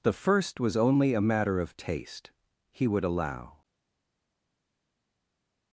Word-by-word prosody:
The - - +3
first 195 -5 +1
was 115 -4 -1
only 135 +4 +4
a 110 - +1
matter 105 -3 +1
of 85 - -6
taste, - - -9 0.4
he 130 - -1
would 105 -3 0
allow. 80 -9 -4
110 Hz, 115 wpm, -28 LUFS, 90-130 Hz, 0.4 s, only